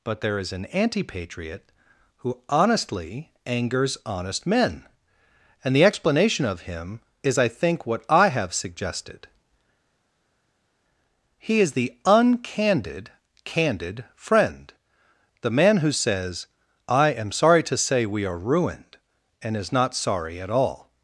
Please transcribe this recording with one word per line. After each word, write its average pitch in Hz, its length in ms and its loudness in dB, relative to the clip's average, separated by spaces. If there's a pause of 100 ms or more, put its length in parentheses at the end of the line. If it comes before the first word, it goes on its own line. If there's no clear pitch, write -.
But 110 180 -4
there 104 180 -2
is 92 120 -6
an 95 160 -8
anti 208 360 -2
patriot 85 680 -12 (460)
who - 320 -6
honestly 143 800 -2 (140)
angers 123 600 -2
honest 95 420 -6
men, 170 380 0 (800)
and 131 120 0
the 143 80 6
explanation 175 640 2
of 95 160 -2
him 87 400 -10 (200)
is, 135 160 0
I 127 100 4
think, 170 380 -2
what 113 240 -4
I 180 200 6
have 110 240 -4
suggested: - 760 -8 (2000)
he 220 240 0
is 160 100 2
the 123 220 -2 (100)
uncandid 208 1040 2 (380)
candid 117 580 -4 (120)
friend; 147 580 0 (680)
the 120 100 -2
man 180 280 4
who 147 160 0
says, 92 520 -4 (420)
"I 143 220 4
am 110 220 -4
sorry 165 320 6
to - 140 -4
say 123 300 0
we 101 180 -2
are 90 120 -4
ruined," 117 600 -4 (460)
and 110 120 -4
is 101 160 -6
not 127 220 0
sorry 87 480 -4
at 95 80 -8
all. 110 400 -2 (140)